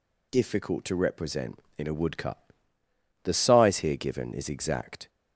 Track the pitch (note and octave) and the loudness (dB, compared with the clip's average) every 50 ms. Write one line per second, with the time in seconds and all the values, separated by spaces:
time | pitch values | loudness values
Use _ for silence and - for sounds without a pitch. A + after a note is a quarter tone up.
0 | _ _ _ _ _ _ - B2+ A2+ - - G2+ - - F2+ - - - F#2+ F2 | _ _ _ _ _ _ 0 2 2 2 -2 -4 -2 -4 -6 -6 -4 -4 -2 0
1 | F2+ - - - E2 D2+ - D2 B1+ A1 - - _ _ _ - D2 D2+ D#2 D2+ | 0 0 -2 -4 -8 -6 -6 -6 -8 -8 -12 -16 _ _ _ -8 -6 -6 -2 -2
2 | E2+ D#2+ C2+ - - B1 A#1+ _ _ _ - _ _ _ _ _ _ _ _ _ | -2 -4 -4 -4 -8 -8 -8 _ _ _ -20 _ _ _ _ _ _ _ _ _
3 | _ _ _ _ _ F#2 F2 - - - B2 A#2+ A2+ G#2 F#2 - - D#2 C#2+ C2+ | _ _ _ _ _ -4 -2 0 6 8 8 8 8 6 4 2 -2 -2 -2 -2
4 | - C#2 B1 - A#1+ A#1+ G1+ G1+ - - D2 C2 - D#2 D2 A#1+ - - - _ | -4 -6 -6 -6 -8 -8 -8 -8 -8 -8 -8 -6 -4 -4 -4 -4 -6 -10 -16 _
5 | - _ _ _ _ _ _ | -20 _ _ _ _ _ _